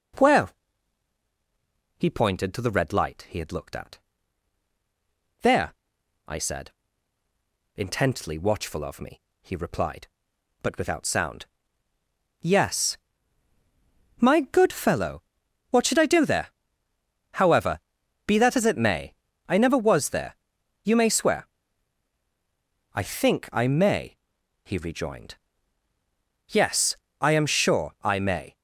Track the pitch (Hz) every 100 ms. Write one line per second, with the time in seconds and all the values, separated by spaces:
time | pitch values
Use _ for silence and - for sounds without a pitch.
0 | _ - 269 269 104 _ _ _ _ _
1 | _ _ _ _ _ _ _ _ _ _
2 | 175 - 107 90 98 107 117 98 82 101
3 | 78 - - 87 80 85 - - - -
4 | _ _ _ _ _ _ _ _ _ _
5 | _ _ _ _ 233 240 80 _ _ _
6 | _ _ - 78 - 69 67 _ _ _
7 | _ _ _ _ _ _ _ - 92 -
8 | 135 - - 78 98 104 - 85 71 -
9 | 69 - _ _ - 87 85 - 82 67
10 | - _ _ _ _ _ - - 90 80
11 | - 104 78 53 - _ _ _ _ _
12 | _ _ _ _ 165 196 113 - - -
13 | _ _ _ _ _ _ _ _ _ _
14 | _ _ 240 320 262 - 370 - 233 135
15 | 82 69 _ _ _ _ _ 247 - 285
16 | 311 339 220 90 - _ _ _ _ _
17 | _ _ _ - 185 135 95 80 _ _
18 | _ _ - 208 247 247 220 - 113 143
19 | 69 _ _ _ - 180 254 269 214 170
20 | - 82 65 _ _ _ _ _ - 233
21 | 226 - - 78 - _ _ _ _ _
22 | _ _ _ _ _ _ _ _ _ 110
23 | 98 - 262 170 - 110 123 143 196 98
24 | 62 _ _ _ _ _ - 95 85 78
25 | 78 62 55 - _ _ _ _ _ _
26 | _ _ _ _ _ 214 165 - - -
27 | _ _ 143 156 151 - - 123 73 _
28 | 107 98 98 87 69 _